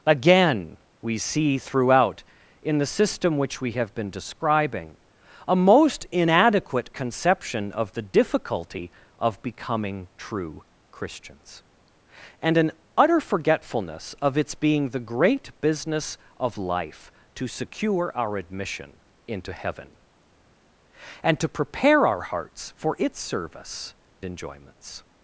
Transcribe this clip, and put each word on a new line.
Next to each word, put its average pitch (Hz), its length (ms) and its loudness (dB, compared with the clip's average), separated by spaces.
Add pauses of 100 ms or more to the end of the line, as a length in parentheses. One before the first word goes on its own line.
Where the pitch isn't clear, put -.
Again, 147 720 4 (240)
we 113 160 -2
see - 400 0
throughout, 127 640 2 (380)
in 151 180 0
the 143 60 2
system 175 520 0
which 139 240 -4
we 127 120 -4
have 117 200 -2
been 104 160 -6
describing 113 880 -2 (500)
a 185 80 4
most 214 560 6
inadequate 170 800 4
conception - 800 -2
of 110 220 -4
the 117 80 -6
difficulty 95 920 -2 (260)
of 113 240 0
becoming 104 760 -6
true 85 480 -8 (260)
Christians; - 720 -14 (800)
and 165 160 2
an 160 140 4 (260)
utter 320 220 6
forgetfulness 135 1040 -2
of 143 180 0
its - 160 -4
being 151 340 0
the 127 100 -6
great 127 520 0 (100)
business 156 560 -4 (200)
of 123 200 -4
life 90 540 -6 (240)
to 131 120 -8
secure 175 680 -4
our 107 220 -2
admission 90 600 -10 (300)
into 98 260 -8
Heaven, 82 440 -10 (1200)
and 160 180 2
to 160 80 0
prepare 269 580 2
our 98 160 0
hearts - 540 -10
for - 220 -2
its 175 200 -2
service - 760 -10 (320)
enjoyments. 73 800 -14 (180)